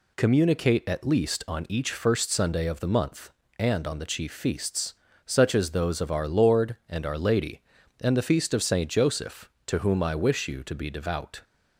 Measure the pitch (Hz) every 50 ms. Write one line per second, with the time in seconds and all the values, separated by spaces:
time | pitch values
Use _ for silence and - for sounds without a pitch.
0 | _ _ _ - - 113 127 147 165 170 156 - - 135 120 113 - - 90 -
1 | - 127 151 117 76 - - - - - 82 78 80 - 95 120 131 - - -
2 | - 117 117 - - - - - 98 87 82 85 82 82 85 - - 87 104 120
3 | 78 - - - - - _ _ _ _ _ - 113 120 113 85 78 78 80 76
4 | 78 - - - 82 71 - - - 135 - - - - - - - - - _
5 | _ _ _ _ _ - - - 127 127 - 110 92 80 82 92 85 87 82 -
6 | 87 76 80 76 78 73 82 104 113 113 113 113 113 113 117 _ _ - 87 82
7 | 73 73 73 78 85 107 117 104 78 78 - - _ _ _ _ _ _ _ _
8 | - 123 127 123 - - 160 165 - - - 110 - - 98 90 82 80 - 110
9 | 120 147 - - - - - - - _ _ _ _ - - 104 95 101 95 92
10 | 85 82 80 78 90 131 143 - - - 71 65 67 - 85 71 76 76 71 73
11 | 71 87 85 73 67 - - - _ _ _ _ _ _ _